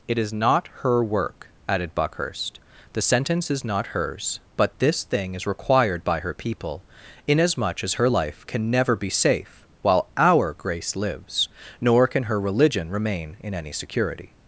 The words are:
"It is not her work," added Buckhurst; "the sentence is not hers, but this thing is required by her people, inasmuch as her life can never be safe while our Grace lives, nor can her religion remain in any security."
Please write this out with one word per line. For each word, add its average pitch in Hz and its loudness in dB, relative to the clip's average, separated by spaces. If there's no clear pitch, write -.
"It 117 -2
is 107 -2
not 120 0
her 120 2
work," 101 -2
added 90 -2
Buckhurst; - -4
"the 110 -2
sentence 156 0
is 135 -2
not 107 -2
hers, - -4
but 104 2
this 147 0
thing 92 -4
is 92 -8
required 101 2
by 82 0
her 85 -4
people, 90 -6
inasmuch 147 0
as 98 -4
her 120 2
life 87 0
can 110 -2
never 127 2
be 101 -4
safe - -2
while 92 4
our 139 4
Grace 85 -6
lives, - -4
nor 123 6
can 131 -2
her 107 -2
religion 98 2
remain 98 -4
in 104 -8
any 76 -6
security." - -4